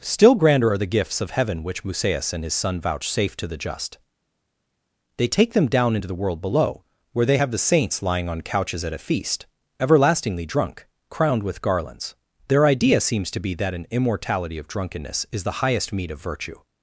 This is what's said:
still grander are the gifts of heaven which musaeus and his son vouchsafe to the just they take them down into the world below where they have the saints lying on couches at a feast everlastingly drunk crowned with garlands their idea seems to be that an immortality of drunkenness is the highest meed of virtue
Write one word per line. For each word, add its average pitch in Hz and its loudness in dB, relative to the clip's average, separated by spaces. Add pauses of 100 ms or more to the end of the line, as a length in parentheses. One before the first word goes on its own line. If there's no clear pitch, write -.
still 233 8
grander 147 4
are 101 0
the 101 0
gifts 98 0
of 95 -4
heaven 104 -2
which 90 -6
musaeus 92 -2
and 82 -6
his 80 -4
son 92 -2
vouchsafe 87 -2
to - -6
the 82 -8
just - -10 (1200)
they 120 0
take 233 2
them 175 4
down 120 2
into 92 -2
the 92 -6
world 90 -2
below 113 0 (280)
where 120 2
they 135 4
have 135 0
the 110 -2
saints - 0
lying 90 0
on 82 -4
couches 92 -4
at 82 -4
a 78 -8
feast - -4 (340)
everlastingly 135 2
drunk 90 -4 (220)
crowned 139 0
with 98 -6
garlands 80 -4 (320)
their 143 6
idea 147 4
seems 104 -2
to - -6
be 92 -2
that 92 -4
an 87 -8
immortality 101 -2
of 76 -10
drunkenness 87 -6
is 95 -6
the 95 -4
highest 127 -2
meed 92 -4
of 73 -8
virtue - -8 (240)